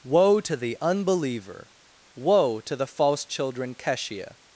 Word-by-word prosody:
'Woe 185 +10 +5
to 165 -6 -2
the 120 -3 -5
unbeliever! 165 - -2 0.4
Woe 140 - +3
to 145 - -6
the 135 -1 -3
false 145 0 +1
children 130 -4 -5
Keshia! - - -5
145 Hz, 130 wpm, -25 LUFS, 125-180 Hz, 0.4 s, Woe